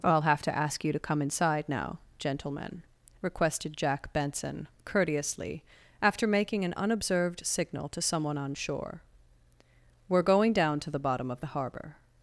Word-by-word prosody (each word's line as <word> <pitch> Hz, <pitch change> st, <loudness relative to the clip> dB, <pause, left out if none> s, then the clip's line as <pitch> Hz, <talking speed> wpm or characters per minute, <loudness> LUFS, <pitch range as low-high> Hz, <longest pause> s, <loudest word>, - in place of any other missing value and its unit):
"I'll 160 Hz, -3 st, +6 dB
have 150 Hz, -1 st, +4 dB
to -, -, -1 dB
ask 150 Hz, 0 st, -1 dB
you 155 Hz, -, +2 dB
to 145 Hz, -, -1 dB
come 155 Hz, -1 st, -1 dB
inside, 150 Hz, +1 st, +1 dB
now, 140 Hz, +4 st, -3 dB, 0.2 s
gentlemen," 150 Hz, +7 st, -5 dB, 0.4 s
requested 160 Hz, -3 st, -1 dB
Jack 140 Hz, -3 st, -1 dB
Benson, 145 Hz, 0 st, -3 dB, 0.2 s
courteously, 155 Hz, -5 st, 0 dB, 0.4 s
after 210 Hz, +2 st, +4 dB
making 205 Hz, -2 st, +2 dB
an 175 Hz, -, -2 dB
unobserved 185 Hz, -4 st, 0 dB
signal 145 Hz, -4 st, -1 dB
to 170 Hz, -, -7 dB
someone 155 Hz, -3 st, +1 dB
on 140 Hz, 0 st, -5 dB
shore. -, -, -5 dB, 1.0 s
"We're 180 Hz, -1 st, +5 dB
going 200 Hz, +4 st, +6 dB
down 155 Hz, -7 st, +3 dB
to 155 Hz, -, -7 dB
the 145 Hz, -2 st, -4 dB
bottom 130 Hz, -2 st, -1 dB
of 125 Hz, -, -8 dB
the 160 Hz, -3 st, -7 dB
harbor." 145 Hz, +2 st, -6 dB
155 Hz, 155 wpm, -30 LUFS, 145-180 Hz, 1.0 s, I'll